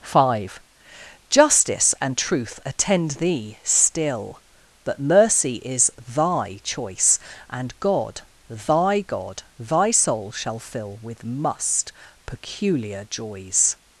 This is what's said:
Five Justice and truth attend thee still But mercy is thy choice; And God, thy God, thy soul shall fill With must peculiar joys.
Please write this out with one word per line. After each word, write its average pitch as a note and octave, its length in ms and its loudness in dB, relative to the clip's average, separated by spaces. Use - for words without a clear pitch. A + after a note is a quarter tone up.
Five A#2+ 580 2
Justice - 720 4
and C3+ 160 -2
truth - 480 -2
attend E3 460 0
thee C3+ 520 -4
still C#3 800 0
But - 160 -4
mercy D#3 580 4
is B2+ 340 0
thy A#2+ 560 -2
choice; - 560 0
And B2+ 280 -8
God, D3 420 0
thy E3 520 2
God, F#2+ 420 -8
thy D#3+ 320 2
soul A2 400 2
shall A2+ 280 -6
fill G#2 440 -10
With A2+ 200 -12
must C3 680 -2
peculiar A2 800 -4
joys. G2 720 -2